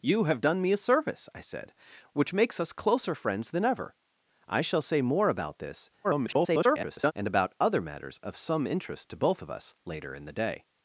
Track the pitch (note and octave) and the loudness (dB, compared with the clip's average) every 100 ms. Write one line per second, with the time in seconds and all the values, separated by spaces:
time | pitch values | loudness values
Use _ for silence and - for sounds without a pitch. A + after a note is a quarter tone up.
0 | B2 G#3+ D#3+ C3+ C#3+ F#3 F#3 G3+ - C#4 | 4 4 4 4 2 2 2 2 4 4
1 | D#4 - - - - C2+ - _ - - | 2 -6 -10 -12 -10 -10 -12 _ -20 -20
2 | - C#3+ C#3+ F#3+ A#3 - E3 - G#3 B3 | -6 0 0 2 2 0 -6 -2 0 0
3 | - D3+ A2+ G2 A2+ E3+ A3+ A#3+ - _ | 0 -2 -2 -2 -2 0 0 0 -6 _
4 | _ _ _ _ - E3+ F3+ E3+ - D3+ | _ _ _ _ -2 -2 2 0 2 0
5 | B2 D#3 G#3 G2 D2+ - C#2+ - - _ | 2 2 2 0 -4 -6 -10 -10 -14 _
6 | G3+ D3 A#2 C#3 F3 D#3 A#3 D4+ - - | 0 0 2 2 4 4 4 2 -2 0
7 | C#3+ - G2 F#2+ F2+ _ G3 F3+ D#2+ C#2+ | 0 0 2 2 2 _ 2 2 -2 -8
8 | C#2 - G2+ - - D#3+ A#2 E3+ - D#2 | -10 -8 -10 -8 -2 0 0 -2 -4 -10
9 | - E2 D3+ F#3 D2+ G#1+ - - - D#2 | -10 0 0 0 -6 -10 -12 -14 -10 -10
10 | C#2 C#2 D2 D2 A2 - _ _ | -8 -12 -10 -4 -4 -4 _ _